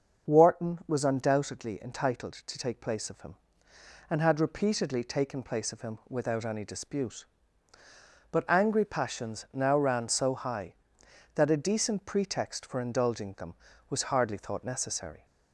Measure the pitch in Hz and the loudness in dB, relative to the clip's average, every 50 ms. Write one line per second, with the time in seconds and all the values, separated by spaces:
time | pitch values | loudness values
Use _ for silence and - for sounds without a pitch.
0 | _ _ _ _ _ - 151 156 165 175 - - 170 170 170 165 - - 156 139 | _ _ _ _ _ 6 10 10 10 10 8 4 -4 -4 -4 -6 -2 -2 0 2
1 | 139 139 139 131 - 143 135 143 143 - 135 - - 117 101 - - 131 - - | 2 2 2 4 4 4 4 4 2 -2 -10 -10 -8 -8 -8 -8 -10 -12 -6 0
2 | 143 135 120 - - 90 - - _ - - - - 127 113 _ - 127 113 107 | 0 0 0 -2 -8 -12 -12 -12 _ -14 -12 -6 -6 -6 -6 _ -4 -4 -4 -4
3 | - - 95 - - 80 95 _ _ _ _ _ _ _ - - - - - - | -4 -10 -12 -14 -16 -16 -16 _ _ _ _ _ _ _ -20 -20 -20 -20 -20 -20
4 | - - 170 151 160 165 156 151 160 147 - - 202 208 214 - 196 143 131 123 | -8 -4 -2 2 2 2 4 4 2 -2 0 -2 0 0 0 0 -2 -2 -2 -4
5 | 120 - - 147 139 - - 135 113 - 131 113 107 - 117 - - 113 110 - | -4 -2 -2 -2 -2 -2 -4 -10 -8 -4 -6 -4 -4 -4 -8 -8 -8 -10 -10 -10
6 | _ - 131 127 117 123 113 113 113 113 107 107 101 - 95 - - _ - 143 | _ -8 -6 -4 -2 -2 -2 -2 -2 -4 -6 -6 -8 -8 -10 -12 -10 _ -4 -4
7 | 131 104 - - - _ _ _ _ _ _ _ _ _ - - - - - - | -4 -4 -6 -12 -18 _ _ _ _ _ _ _ _ _ -20 -20 -20 -20 -20 -20
8 | - - - - _ _ - 165 160 - 170 180 208 220 208 220 208 - - 160 | -20 -20 -20 -20 _ _ -4 -4 0 4 4 4 4 4 2 0 0 0 -2 -4
9 | 135 117 - - 120 110 110 - - _ - 135 135 135 143 147 143 135 123 120 | -4 -4 -4 -8 -8 -8 -8 -10 -14 _ -4 0 2 2 4 4 4 2 0 0
10 | 117 110 - - 139 131 131 127 - 131 120 107 95 87 - _ _ _ _ _ | -2 -2 -2 0 0 0 0 -2 -6 -6 -6 -6 -8 -10 -14 _ _ _ _ _
11 | - - - - - _ _ - 151 143 156 147 139 190 214 220 - - 214 196 | -20 -20 -20 -20 -20 _ _ 2 4 4 4 0 2 0 0 0 0 -2 -2 -4
12 | _ - - 202 196 - - 139 107 - - - - - - 127 123 123 117 131 | _ -2 -2 -2 -2 0 -2 -4 -4 -4 -6 -14 -12 -6 -6 -4 -4 -2 0 2
13 | 123 120 117 110 107 98 92 - 90 85 85 _ - - - - _ _ 143 - | 2 2 0 -2 -8 -10 -10 -10 -12 -14 -14 _ -20 -20 -20 -20 _ _ -4 -4
14 | - - 139 131 120 107 104 95 - - 104 - - 110 127 - - 107 - - | -2 0 2 2 2 2 -2 -8 -6 -6 -8 -6 -6 -6 -6 -6 -6 -6 -6 -8
15 | - 80 78 - _ _ _ _ _ _ | -8 -10 -14 -16 _ _ _ _ _ _